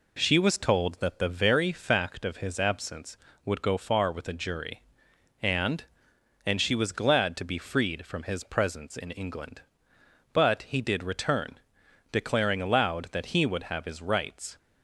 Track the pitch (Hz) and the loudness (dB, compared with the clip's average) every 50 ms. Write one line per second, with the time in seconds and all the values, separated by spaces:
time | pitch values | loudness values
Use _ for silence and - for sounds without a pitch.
0 | _ _ _ - - - 147 170 180 202 - - - - 104 90 87 90 85 - | _ _ _ -2 2 4 4 6 6 4 2 2 4 4 4 4 4 0 -2 -2
1 | - 87 - _ 92 87 90 90 98 104 120 151 170 180 165 - - - 120 98 | -4 -4 0 _ -2 -2 0 4 4 6 6 4 2 0 -4 -6 0 2 2 2
2 | 87 87 - - - 95 82 - - 95 87 - 95 101 101 - - - 87 80 | 2 -2 -8 -6 -6 -6 -6 -4 -6 -6 -2 2 2 2 2 0 -6 -12 -12 -12
3 | 76 - - _ - - - _ _ 101 101 95 - 101 95 92 - - 113 107 | -14 -16 -20 _ -20 -20 -20 _ _ -4 -4 0 0 0 0 0 0 0 2 2
4 | 101 92 82 87 - - 87 82 - 95 85 80 78 - - - _ _ _ _ | 2 2 0 -4 -8 -8 -8 -6 -6 -6 -4 -6 -6 -10 -12 -14 _ _ _ _
5 | _ _ _ _ _ _ _ _ - 98 92 87 90 110 156 160 - _ _ _ | _ _ _ _ _ _ _ _ 0 0 2 2 2 0 0 -2 -6 _ _ _
6 | _ _ _ _ _ _ _ _ _ 101 101 98 - - 131 113 113 98 - - | _ _ _ _ _ _ _ _ _ -2 0 0 2 0 2 0 0 -2 -2 0
7 | 104 127 151 139 101 90 85 - 92 87 90 85 - - - 139 117 92 82 78 | 2 4 4 4 4 0 -2 -6 -6 -6 -6 -6 -6 0 0 2 2 2 -2 -8
8 | - - - 85 80 - 98 87 - _ - - 104 90 82 80 73 73 - - | -10 -10 -8 -8 -4 -4 -6 -6 -6 _ 2 2 2 2 0 -8 -12 -12 -12 -10
9 | - 90 85 101 95 90 85 80 76 - - - - _ _ _ _ _ _ _ | -10 -10 -8 -6 -6 -6 -6 -8 -10 -10 -14 -20 -20 _ _ _ _ _ _ _
10 | _ _ _ _ _ _ _ 165 160 120 107 - - - - 135 113 - 101 90 | _ _ _ _ _ _ _ 4 4 4 2 0 -4 -4 -4 -2 0 0 -2 0
11 | 82 92 92 - - - 147 110 80 - - - _ _ _ _ _ _ _ _ | -2 -4 -6 -2 0 0 0 0 -2 -6 -12 -18 _ _ _ _ _ _ _ _
12 | _ _ - 110 - - - 113 107 104 98 95 92 95 113 131 120 - 85 85 | _ _ -2 -2 0 2 2 2 4 2 2 0 0 2 2 4 4 2 0 -4
13 | 82 - - 87 82 - - 170 160 120 92 85 - - 90 80 78 82 80 78 | -6 -4 -6 -6 -6 0 0 2 2 2 0 -2 -4 -4 -6 -6 -6 -8 -10 -8
14 | 85 90 107 101 78 50 - - - - - _ _ _ _ _ | -2 -2 0 0 -2 -6 -12 -14 -16 -16 -16 _ _ _ _ _